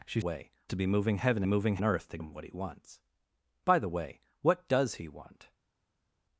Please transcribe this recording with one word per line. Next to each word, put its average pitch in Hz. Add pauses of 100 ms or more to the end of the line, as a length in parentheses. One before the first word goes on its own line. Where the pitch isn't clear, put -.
"She 110
way 85 (160)
to -
be 92
moving 101
heaven 110
moving 104
earth 101
to -
him 78
what 80
he -
wants. - (640)
By 180
the 104
way, 82 (220)
what 165
does 131
he 82
want?" - (920)